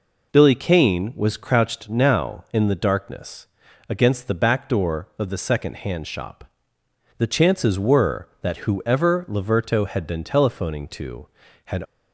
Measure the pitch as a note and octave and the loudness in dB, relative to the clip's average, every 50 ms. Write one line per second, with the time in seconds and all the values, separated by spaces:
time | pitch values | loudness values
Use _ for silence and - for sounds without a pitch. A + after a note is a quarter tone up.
0 | _ _ _ _ _ _ - C#3+ D3 C#3+ B2+ B2+ - - F3 F3+ D3 G#2+ F2+ F2 | _ _ _ _ _ _ 6 6 8 8 6 2 2 2 4 4 4 4 2 0
1 | F#2 A2+ - - G#2 G#2+ - - - - C3 A#2+ A2+ - - - - G2+ A2 A#2+ | -2 -4 -4 -2 -2 -2 -2 -4 -2 0 2 2 2 0 -4 -12 -10 -6 0 2
2 | C3 C#3+ B2 F2 C#2 A1+ G#1 - - _ - A2 G#2+ G2+ G2 F2 - G2+ G2 G2 | 2 4 2 2 0 -4 -8 -12 -14 _ 0 0 2 2 0 0 0 0 0 0
3 | - - - - - - - - - _ _ _ _ - - _ _ - G#2+ - | -2 -8 -14 -14 -14 -16 -18 -18 -20 _ _ _ _ -20 -20 _ _ -8 0 2
4 | B2 B2 C3+ - - - F#2+ E2+ A#2 A2+ B2 C3 - - B2+ G#2 F#2 E2+ D#2+ D#2 | 4 4 4 0 -4 -6 -2 0 2 2 2 0 -2 -2 0 0 0 0 -2 -4
5 | G2 _ _ - G#2+ F#2 F#2+ F2+ - - B2 A2+ - E2 B1 - - G#2+ F2+ E2 | -6 _ _ -8 -6 -6 -4 -6 -2 -2 -2 -2 -2 -8 -10 -6 -6 -6 -6 -4
6 | D2+ - - - B1+ - - _ - _ _ _ _ _ _ _ _ _ _ _ | -6 -8 -10 -10 -10 -12 -14 _ -20 _ _ _ _ _ _ _ _ _ _ _
7 | _ _ _ _ A#2+ A2+ - - D#3+ F3+ F#3+ - - A2+ F#2+ F#2+ G2 A#2 C#3+ C#3 | _ _ _ _ -4 -2 2 2 4 4 4 2 0 0 0 0 2 2 4 4
8 | G#2 D#2 B1 - - _ _ _ - F2+ F2 - - - G2+ F#2+ - A#2 B2 C#3 | 4 2 -2 -4 -10 _ _ _ -6 -6 -6 -4 -2 -2 -2 -2 0 -2 0 0
9 | E3 F3 F3 F3+ F3+ - G#2 G2+ F#2+ G#2 A2+ A2+ - - A#2 G#2+ G2+ - - G2 | 2 0 0 -2 -4 -4 -6 -4 0 2 0 0 2 0 0 0 0 -2 -4 -6
10 | E2 D2+ F2 E2 D#2+ - - C#3+ C#3+ A#2+ - - F#2+ E2 D#2 D2 D2 - - - | -4 -4 -6 -6 -6 0 2 2 2 2 0 -2 -4 -4 -4 -6 -8 -10 -10 -10
11 | D2 C2 A#1+ A#1+ C2+ _ _ _ _ - _ _ _ - - F2+ D#2+ _ _ _ | -10 -10 -10 -12 -16 _ _ _ _ -20 _ _ _ -8 -8 -8 -8 _ _ _
12 | _ _ | _ _